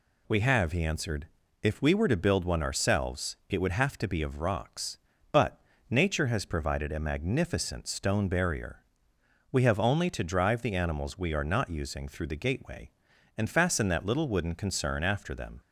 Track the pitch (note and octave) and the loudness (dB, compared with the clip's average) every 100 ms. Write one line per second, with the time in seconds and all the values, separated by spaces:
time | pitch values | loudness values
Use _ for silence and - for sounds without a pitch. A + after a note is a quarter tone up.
0 | _ _ _ G#2+ A#2+ B2+ E2+ F2 D#2+ D#2 | _ _ _ 2 4 2 2 0 0 -2
1 | - D2 - _ _ _ G#2+ - C#3 G3+ | -4 -6 -8 _ _ _ -2 2 2 4
2 | A3 G2+ G2+ G2 F2+ E2 C#2 C#2+ - F#2 | 2 4 4 4 2 0 0 0 2 2
3 | B1+ B1+ - - _ F#2 F#2 F2 C3+ - | 0 -6 -10 -10 _ 0 0 0 -2 -2
4 | G#2 E2+ D2 C#2+ E2 F2 - - - - | -4 -2 -4 -2 -2 -4 -8 -10 -10 -10
5 | _ _ _ D3+ A2 - _ _ _ A#2 | _ _ _ 4 4 -2 _ _ _ 2
6 | G3 - C3 A2+ - E2+ D2+ C#2+ D2 D#2 | 2 2 0 0 0 -2 0 0 -2 -2
7 | D#2 C#2+ E2 C3+ E3+ G#2+ - B1 - - | -2 -2 0 0 0 -2 -4 -8 -8 -4
8 | G2 G2+ G2 F2+ F2+ C#2 A#1 - _ _ | 0 0 0 0 0 -2 -8 -14 _ _
9 | _ _ _ _ _ C3 B2 G#2 A2+ D3+ | _ _ _ _ _ 4 4 4 4 2
10 | F3 - E2+ F2+ F#2 A#2 A#2+ F#2 E2+ D2+ | 0 -2 -2 2 2 0 -2 0 0 -2
11 | C#2+ - F2 D2+ C#2+ G#2+ - D#2 C#2 C#2 | -4 -4 -2 0 0 0 -2 -4 -6 -8
12 | C#2 - D2+ D2 B2+ C3+ - - - _ | -10 -8 -6 -2 -2 -4 -8 -14 -16 _
13 | _ _ _ - A2 D#3+ F3 - G2+ E2 | _ _ _ -6 0 2 2 2 2 2
14 | F#2 C#3 D3+ F#2+ E2+ E2+ G2 - D2 C#2 | 2 -2 0 0 0 -4 -4 -2 -2 0
15 | F2+ G2+ - C2 A1+ A#1 _ | -2 -2 -6 -10 -10 -14 _